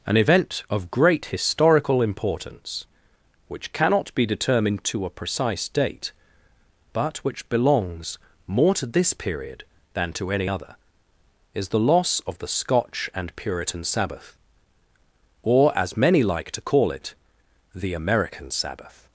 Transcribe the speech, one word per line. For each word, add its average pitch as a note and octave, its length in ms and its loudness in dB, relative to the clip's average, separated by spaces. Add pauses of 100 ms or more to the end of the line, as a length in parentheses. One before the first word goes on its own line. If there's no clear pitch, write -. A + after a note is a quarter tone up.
An G#2 100 4
event D3+ 520 4
of F#2+ 220 -4
great D#3 340 4
historical C#3+ 760 2
importance, - 880 -4 (600)
which - 260 -10
cannot F#3 400 0
be B2 100 2
determined G#2 600 0
to G2+ 200 -4
a F2 60 -4
precise - 580 -4
date, - 440 -2 (840)
but A#2+ 240 -2
which - 320 -6
belongs A#2 680 0 (280)
more C#3 280 4
to C#3 120 -2
this E3+ 260 0
period C2+ 520 -6 (280)
than E2+ 220 -2
to F#2 160 -6
any G2 200 0
other, G2 280 -6 (800)
is G2 140 -4
the A2 100 2
loss D#3+ 480 2
of F2+ 100 -8
the - 100 -10
Scotch - 680 -2
and F2+ 220 -6
Puritan F2 480 -4
Sabbath, F2+ 500 -4 (1080)
or, B2+ 340 4
as F#2 220 -2
many D3+ 240 4
like F2 300 -2
to - 100 -10
call A#2 300 2
it, - 240 -12 (580)
the F#2 200 -4
American E2 580 -2
Sabbath. - 500 -8 (120)